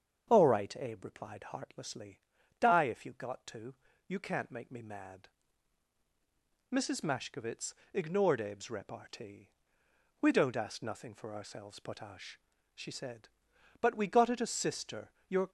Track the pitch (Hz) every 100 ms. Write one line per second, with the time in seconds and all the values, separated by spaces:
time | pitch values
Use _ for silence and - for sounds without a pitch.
0 | _ _ _ 233 156 104 101 - 131 110
1 | 110 - 104 104 - 127 135 - 131 123
2 | 104 95 _ _ _ _ 240 175 139 101
3 | 131 120 123 135 - 113 117 - _ _
4 | _ 180 - 165 - 120 113 120 110 101
5 | 95 92 - _ _ _ _ _ _ _
6 | _ _ _ _ _ _ _ 254 - -
7 | 170 127 - - 113 - - - _ 214
8 | 156 190 196 127 104 101 - 107 - 113
9 | 107 - 107 101 101 _ _ _ _ _
10 | _ _ 302 233 139 120 104 - 117 107
11 | 123 104 110 104 101 117 104 - - 107
12 | 107 95 - - _ _ _ - - -
13 | 131 117 - _ _ _ _ _ 233 214
14 | 196 233 233 240 226 - 160 - - 117
15 | 107 _ _ 185 190